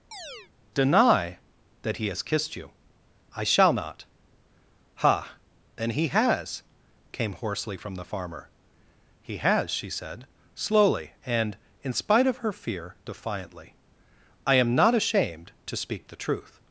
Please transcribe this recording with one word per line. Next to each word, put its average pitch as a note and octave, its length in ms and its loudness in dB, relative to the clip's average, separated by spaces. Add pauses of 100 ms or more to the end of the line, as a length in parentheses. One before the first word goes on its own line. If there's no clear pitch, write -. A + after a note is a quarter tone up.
(720)
"Deny C#3 640 4 (440)
that A2 160 -4
he G#2+ 100 0
has F2 160 -4
kissed - 320 -2
you." D2+ 180 -14 (600)
"I F2+ 100 -4
shall F#3 280 6
not." E2 340 -4 (920)
"Ha, - 420 2 (380)
then A2+ 160 -2
he D3+ 160 0
has!" C#3 560 0 (480)
came G#2 220 -4
hoarsely G#2 420 -6
from F#2+ 180 -10
the F2+ 100 -8
farmer. E2+ 460 -8 (720)
"He G#2 160 -8
has," D3+ 320 0
she - 200 -8
said, F2+ 360 -10 (300)
slowly, E3+ 560 2 (120)
and, A2+ 340 0 (240)
in C3 120 -4
spite A#3+ 320 4
of B3+ 120 0
her A3 140 -4
fear, F2+ 520 -8
defiantly. F#2 720 -8 (720)
"I C3+ 100 4
am B2 180 4
not G3 220 6
ashamed F2+ 560 -2 (140)
to - 100 -8
speak - 320 -8
the - 140 -14
truth." - 360 -4 (120)